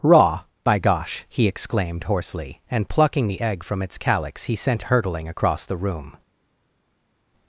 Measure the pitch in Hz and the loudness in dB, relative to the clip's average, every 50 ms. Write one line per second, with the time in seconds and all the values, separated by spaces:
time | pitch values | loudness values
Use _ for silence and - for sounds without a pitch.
0 | - 151 170 151 98 82 78 - - _ _ _ _ 123 107 101 87 107 90 80 | 8 8 8 8 8 6 2 -4 -10 _ _ _ _ 2 2 4 4 2 2 2
1 | 80 - - - - _ - - 117 98 - - - - - 107 92 85 85 85 | -2 -8 -10 -12 -12 _ 0 0 0 2 2 -2 -4 -2 0 -2 -2 -2 -4 -6
2 | 80 - 104 90 85 - - 85 73 92 - _ _ _ 127 113 101 _ - 156 | -2 -2 -2 -2 -2 -6 -8 -8 -8 -10 -14 _ _ _ -4 -4 -2 _ 2 2
3 | 156 151 - 151 120 104 95 - 117 113 101 85 - - 104 95 95 92 - - | 2 2 2 -2 -2 -2 -2 -2 -2 -4 -4 -6 -6 -6 -4 -4 -4 -6 -8 -4
4 | - 131 110 90 78 73 - - - - 117 - - 139 120 104 - - 127 123 | 0 0 0 0 0 -6 -8 -8 -4 -4 -4 -2 0 -2 -2 -2 -2 0 0 0
5 | 104 95 85 80 80 80 82 - - 90 78 76 - - 98 85 92 98 90 78 | 0 -2 -6 -6 -8 -10 -4 0 0 0 0 -2 -4 -8 -6 -4 -4 -4 -4 -6
6 | 71 73 73 _ _ _ _ _ _ _ _ _ _ _ _ _ _ _ _ _ | -10 -14 -18 _ _ _ _ _ _ _ _ _ _ _ _ _ _ _ _ _
7 | _ _ _ _ _ _ _ _ _ | _ _ _ _ _ _ _ _ _